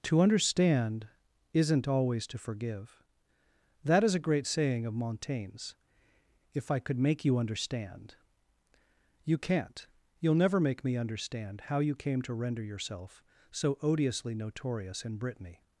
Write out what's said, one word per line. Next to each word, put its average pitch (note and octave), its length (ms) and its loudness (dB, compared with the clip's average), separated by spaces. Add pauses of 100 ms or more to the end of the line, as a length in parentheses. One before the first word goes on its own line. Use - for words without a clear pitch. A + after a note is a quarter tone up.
To D#3+ 180 4
understand D3 840 4 (460)
isn't D#3 340 4
always C3 400 0
to - 100 -8
forgive. G#2+ 640 -8 (800)
That E3+ 200 6
is G#3+ 120 4
a F3+ 40 0
great D3 260 2
saying C3 400 2
of A2+ 80 -4
Montaigne's. A2+ 840 -6 (800)
If - 160 -4
I C#3 100 0
could B2+ 200 -4
make D3 240 2
you C3 140 4
understand..." A2 800 -6 (1080)
"You D#3 140 2
can't. - 500 -2 (320)
You'll D#3+ 160 4
never F#3 240 4
make C#3 240 2
me B2+ 140 0
understand A2 640 -6
how C#3+ 180 -2
you D3 160 0
came C3 280 -2
to B2 100 -6
render A#2 280 -4
yourself G2+ 640 -10 (280)
so C#3+ 300 -2
odiously C#3+ 540 0
notorious G#2+ 720 -6
in A2 120 -6
Brittany." G#2 440 -10 (200)